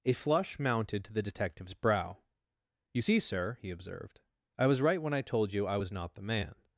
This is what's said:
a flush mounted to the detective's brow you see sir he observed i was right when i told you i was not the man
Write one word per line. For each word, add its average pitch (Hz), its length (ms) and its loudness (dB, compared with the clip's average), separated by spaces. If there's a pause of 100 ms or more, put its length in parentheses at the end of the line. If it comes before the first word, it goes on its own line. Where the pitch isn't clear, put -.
a 127 100 4
flush 156 440 0
mounted 113 480 0
to - 80 -16
the 107 80 0
detective's 95 540 -6
brow 95 420 2 (760)
you 123 100 0
see 214 200 4
sir 98 400 -2
he 92 120 -8
observed 90 500 -12 (380)
i 127 80 4
was 135 160 4
right 165 180 4
when 151 140 -2
i 139 80 0
told 110 300 0
you 101 140 0
i 98 120 0
was 95 160 0
not 87 240 -6
the - 60 -14
man 104 340 -2 (220)